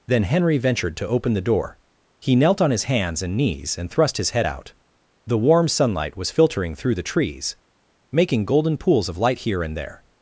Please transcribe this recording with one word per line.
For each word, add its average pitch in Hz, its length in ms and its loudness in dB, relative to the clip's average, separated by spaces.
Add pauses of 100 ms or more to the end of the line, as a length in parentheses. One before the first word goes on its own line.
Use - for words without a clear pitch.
Then 120 160 2
Henry 160 340 2
ventured 117 400 -2
to 98 100 -6
open 120 260 0
the 101 80 0
door. 98 360 0 (420)
He 131 160 2
knelt 160 260 4
on 156 100 4
his 110 120 0
hands 95 380 -2
and 92 160 -4
knees 82 400 -4
and 87 120 -6
thrust - 280 0
his - 140 -4
head 113 160 0
out. 69 280 -6 (540)
The 113 120 0
warm 160 300 4
sunlight 85 480 -2
was 92 140 -6
filtering 95 440 2
through 120 200 -2
the 90 80 -4
trees, 78 540 -4 (540)
making 139 340 0
golden 156 320 0
pools 131 320 2
of 85 100 -8
light 120 200 0
here 95 240 -2
and 78 140 -6
there. - 280 -12 (160)